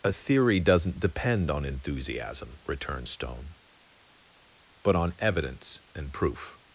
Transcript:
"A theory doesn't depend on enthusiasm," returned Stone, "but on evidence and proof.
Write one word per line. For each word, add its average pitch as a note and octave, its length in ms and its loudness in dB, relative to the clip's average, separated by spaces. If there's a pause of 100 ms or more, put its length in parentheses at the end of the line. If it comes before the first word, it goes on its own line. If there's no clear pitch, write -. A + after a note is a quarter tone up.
"A G2+ 80 2
theory A#2+ 520 4
doesn't F2 400 4
depend G2 500 0
on D2 160 -2
enthusiasm," C2 1000 -6
returned C2+ 420 -6
Stone, B1 480 -6 (1300)
"but G2 120 6
on E2+ 220 0
evidence F#2 640 -2 (160)
and C#2 180 -10
proof. - 460 -4 (160)